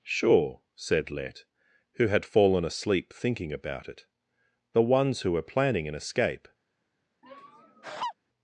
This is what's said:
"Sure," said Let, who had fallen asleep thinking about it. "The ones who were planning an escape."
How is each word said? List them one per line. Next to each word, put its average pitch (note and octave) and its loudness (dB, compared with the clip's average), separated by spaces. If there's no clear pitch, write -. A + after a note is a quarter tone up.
"Sure," E2+ 2
said - -2
Let, C#2 -10
who A#2 0
had G2 0
fallen F#2+ 4
asleep F2+ -4
thinking A#2 -4
about C#2 -10
it. - -20
"The A#2 4
ones C3 2
who F#2 0
were E2 0
planning A2+ -2
an D2+ -8
escape." D#2+ -4